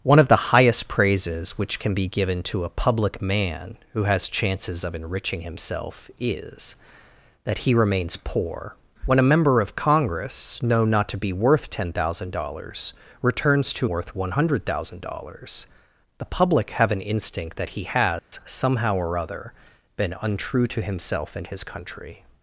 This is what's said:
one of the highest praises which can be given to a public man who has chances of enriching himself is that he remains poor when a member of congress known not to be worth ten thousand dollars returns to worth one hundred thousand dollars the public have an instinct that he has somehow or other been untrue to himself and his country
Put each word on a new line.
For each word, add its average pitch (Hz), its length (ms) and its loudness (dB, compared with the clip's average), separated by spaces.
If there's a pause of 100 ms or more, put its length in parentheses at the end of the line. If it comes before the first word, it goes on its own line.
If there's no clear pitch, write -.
one 139 140 8
of 147 120 8
the - 200 6
highest 120 380 6
praises 95 720 0
which - 180 -2
can 107 160 -2
be 95 140 0
given 92 360 -2
to 95 200 -2
a 85 80 -4
public 110 500 0
man 95 560 -2 (160)
who 107 120 0
has 101 220 2
chances 95 560 -2
of 87 120 -4
enriching 85 460 -6
himself 82 680 -6 (100)
is - 560 -4 (720)
that 110 140 -2
he 127 160 2
remains 98 420 2
poor - 580 -6 (300)
when 131 140 4
a 131 140 6
member 143 280 4
of 101 140 -4
congress 117 880 0
known 117 260 4
not 107 200 2
to - 80 -6
be 98 140 -2
worth 120 380 2
ten 87 240 -4
thousand 87 380 -2
dollars 78 600 -6 (280)
returns 143 520 2
to - 160 0
worth 87 300 -4
one 92 160 -2
hundred 139 340 0
thousand 82 360 -4
dollars - 680 -8 (520)
the - 60 -8
public 180 440 2
have 110 220 2
an 98 100 -2
instinct 98 560 -2
that 90 140 -4
he 101 120 -8
has 92 640 -2
somehow 117 500 0
or 87 220 -2
other 85 340 -8 (460)
been 92 240 -2
untrue 110 460 0
to 113 140 -2
himself 90 540 -2
and 87 120 -8
his - 180 -6
country - 580 -14 (180)